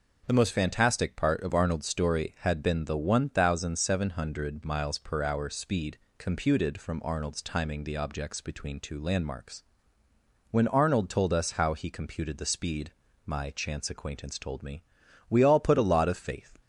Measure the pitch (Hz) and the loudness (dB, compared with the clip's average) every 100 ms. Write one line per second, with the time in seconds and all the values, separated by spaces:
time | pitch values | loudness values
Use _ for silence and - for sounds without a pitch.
0 | _ _ - 123 113 - 92 - 120 - | _ _ 2 4 4 4 0 4 2 4
1 | 80 - 78 - 92 85 90 80 - - | -2 2 2 2 2 2 4 2 -2 0
2 | 85 82 78 _ 95 82 87 82 76 78 | 2 2 -2 _ -2 2 2 0 0 -2
3 | 80 117 139 - 87 85 87 85 - 95 | 2 2 2 4 4 4 -2 -4 0 0
4 | 98 82 78 73 73 76 76 76 73 - | 0 -2 -4 -4 -4 -6 -4 -2 -2 -6
5 | - 78 73 73 71 - - 92 76 - | -4 -2 -2 -2 -4 -8 -4 -2 -2 -10
6 | _ _ - 87 143 139 78 73 - 82 | _ _ -6 -2 2 2 2 -2 -8 -6
7 | 80 80 73 - - 87 78 73 73 73 | -4 -4 -4 -8 -4 -2 -2 -4 -6 -4
8 | 71 73 73 - - - 76 71 - 76 | -4 -6 -8 -8 -10 -10 -10 -10 -8 -6
9 | 78 95 76 62 - - _ _ _ _ | -2 0 -2 -6 -14 -20 _ _ _ _
10 | _ _ _ _ _ 113 113 135 156 127 | _ _ _ _ _ 2 4 4 4 2
11 | 90 - 92 85 - - 80 78 82 - | 2 2 2 2 0 0 0 0 -6 -8
12 | 80 - 78 71 - - 87 76 73 _ | -8 -6 -6 -4 -6 -4 -4 -4 -6 _
13 | _ _ - 76 69 - - 73 - - | _ _ -6 -6 -6 -6 -6 -6 -6 -8
14 | 78 69 - - - 67 71 73 _ _ | -8 -8 -10 -10 -8 -8 -8 -12 _ _
15 | _ - _ 117 131 151 - 139 101 82 | _ -20 _ 6 6 6 4 4 6 4
16 | 82 90 - 64 - - | 4 0 -6 -10 -12 -20